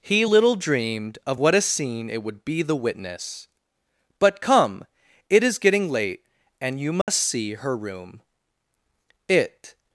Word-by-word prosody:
He 215 Hz, +2 st, +3 dB
little 225 Hz, +2 st, +5 dB
dreamed 115 Hz, -, -3 dB
of 135 Hz, 0 st, -4 dB
what 155 Hz, +7 st, +4 dB
a 200 Hz, -, +5 dB
scene 115 Hz, -, -2 dB
it 115 Hz, +1 st, -6 dB
would 105 Hz, -1 st, -11 dB
be 160 Hz, +3 st, -3 dB
the 155 Hz, -2 st, -2 dB
witness. 95 Hz, -9 st, -7 dB, 0.7 s
But 200 Hz, 0 st, +3 dB
come, 265 Hz, +1 st, +3 dB, 0.4 s
it 210 Hz, -, +7 dB
is 250 Hz, -5 st, +1 dB
getting 195 Hz, -2 st, +3 dB
late 105 Hz, -8 st, -3 dB, 0.4 s
and 130 Hz, +1 st, -5 dB
you 150 Hz, +3 st, -4 dB
must 205 Hz, +3 st, +1 dB
see 110 Hz, -5 st, -2 dB
her 130 Hz, +3 st, -5 dB
room." 100 Hz, -1 st, -12 dB, 1.1 s
It -, -, 0 dB
140 Hz, 150 wpm, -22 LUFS, -, 1.1 s, it